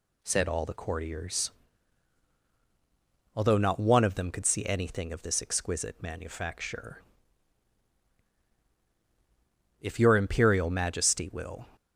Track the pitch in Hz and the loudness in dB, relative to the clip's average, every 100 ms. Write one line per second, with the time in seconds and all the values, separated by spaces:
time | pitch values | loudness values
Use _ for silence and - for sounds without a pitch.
0 | _ _ - 98 85 82 80 - - 82 | _ _ 0 0 2 -2 -4 -8 -6 -4
1 | 80 80 85 - - _ _ _ _ _ | -6 -8 -6 -4 -6 _ _ _ _ _
2 | _ _ _ _ _ _ _ _ _ _ | _ _ _ _ _ _ _ _ _ _
3 | _ _ _ 110 107 104 101 92 107 123 | _ _ _ 0 4 4 4 2 4 6
4 | 107 95 90 - - - - 95 87 - | 6 0 -6 -4 -4 -2 -2 -4 -4 -8
5 | 82 85 87 - - - - 82 - - | -8 -8 -6 -6 -4 -6 -4 -6 -6 -10
6 | 90 80 82 - 85 - - - - - | -12 -10 -14 -8 -8 -8 -10 -10 -12 -18
7 | _ _ _ _ _ _ _ _ _ _ | _ _ _ _ _ _ _ _ _ _
8 | _ _ _ _ _ _ _ _ _ _ | _ _ _ _ _ _ _ _ _ _
9 | _ _ _ _ _ _ _ _ 101 - | _ _ _ _ _ _ _ _ -8 4
10 | 117 107 101 - 113 98 82 90 87 - | 6 6 4 4 6 6 2 0 -2 0
11 | - - 85 85 - 87 - _ _ | 0 0 -6 -10 -10 -12 -16 _ _